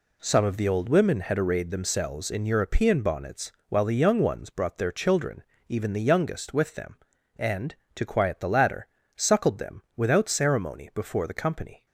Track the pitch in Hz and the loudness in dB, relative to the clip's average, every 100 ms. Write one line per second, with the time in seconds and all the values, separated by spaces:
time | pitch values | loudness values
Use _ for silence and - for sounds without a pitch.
0 | _ _ - 120 104 98 101 92 98 165 | _ _ 2 2 2 0 0 0 2 4
1 | 214 117 - 101 92 90 87 92 90 - | 4 0 -2 0 2 0 -2 -6 -4 -4
2 | 76 73 - 104 107 110 98 - 226 170 | -4 -6 -6 -4 0 0 4 4 4 4
3 | 104 78 67 - - _ _ 104 104 117 | 0 -2 -8 -12 -14 _ _ 0 2 4
4 | 175 233 123 62 - - 87 - 92 - | 4 4 0 0 -10 -4 -4 -2 -4 -2
5 | - 190 - 52 _ _ _ 120 107 101 | 0 0 0 -12 _ _ _ -4 -2 -2
6 | 113 180 156 - - 139 156 - 50 - | 2 2 2 -6 -4 -2 -2 -6 -12 -16
7 | _ _ _ - 113 95 135 - _ - | _ _ _ -6 -4 -2 -6 -10 _ -8
8 | - - 98 87 90 117 123 - - _ | -2 2 0 0 0 2 2 0 -16 _
9 | _ - - 214 156 101 - - _ - | _ -6 2 2 2 -2 -12 -12 _ -2
10 | 113 165 220 - 147 131 82 65 71 - | 2 2 2 0 2 0 -2 -10 -8 -8
11 | - 110 82 - 160 165 - - _ | -4 -4 -4 -4 -4 -6 -12 -14 _